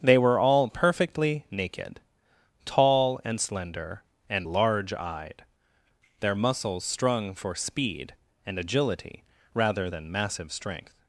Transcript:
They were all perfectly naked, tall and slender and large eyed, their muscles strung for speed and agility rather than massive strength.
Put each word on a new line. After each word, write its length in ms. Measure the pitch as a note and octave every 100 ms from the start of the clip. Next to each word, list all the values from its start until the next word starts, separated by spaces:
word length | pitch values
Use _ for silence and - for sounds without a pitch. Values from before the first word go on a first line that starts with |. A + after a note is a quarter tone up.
They 160 | C3 B2+
were 220 | B2 A#2+
all 280 | B2+ C#3 B2
perfectly 760 | - F3 E3+ F3+ - D3+ D3+ -
naked, 480 | G2 F#2 - G1+ G1+ _ _ _ _ _ _
tall 540 | - - C3+ C3+ C3 C3
and 160 | A2+ A2+
slender 640 | - G2 F2 E2 E2 F#2 _ _ _
and 200 | G2+
large 480 | E2+ F#2+ A2+ G#2 F#2+
eyed, 500 | - E2+ D#2+ D2+ - - _ _ _ _ _ _ _
their 140 | G#2
muscles 500 | G2+ A#2+ C3 A2 F#2
strung 480 | - - B2+ A#2+ G2+
for 220 | F#2+ G2
speed 580 | F2+ - - B2+ D2 - - _ _
and 140 | - F#2
agility 640 | F2+ B2+ C#3 F2 - - _ _ _
rather 340 | A#2 A2 G2 F2+
than 240 | F2 D#2
massive 400 | G2 G#2 - E2
strength. 440 | - G#2 E2+ - _